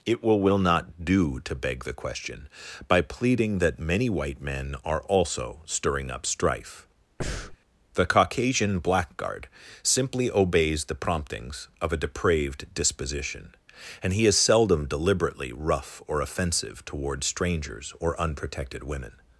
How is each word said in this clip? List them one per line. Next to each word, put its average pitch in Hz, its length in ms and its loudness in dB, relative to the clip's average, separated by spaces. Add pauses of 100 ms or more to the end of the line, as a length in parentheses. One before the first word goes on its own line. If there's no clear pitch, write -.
It 113 180 0
will 110 160 6
will 98 180 6
not 85 480 2
do 80 360 4
to - 140 -6
beg 65 280 -6
the 64 100 -8
question - 560 -10 (380)
by 90 140 6
pleading 113 580 0
that 85 200 2
many 92 300 0
white 71 320 -4
men 69 420 -6
are 78 200 -2
also 85 640 0
stirring 69 440 -2
up 62 160 -8
strife. - 640 -2 (1080)
The 90 100 2
Caucasian 104 720 2
blackguard - 680 -2 (340)
simply 127 480 0
obeys 85 560 4
the - 100 -6
promptings 67 760 -6 (120)
of 80 100 -2
a 85 60 -2
depraved 76 760 -2
disposition, 67 840 -6 (480)
and 92 100 0
he 110 120 2
is 101 120 6
seldom 101 480 6
deliberately 76 680 0
rough 76 540 -4
or 76 160 0
offensive 82 640 -4
toward 69 380 -6
strangers 78 760 -4
or 85 200 -2
unprotected 71 640 -6
women. 65 300 -8 (260)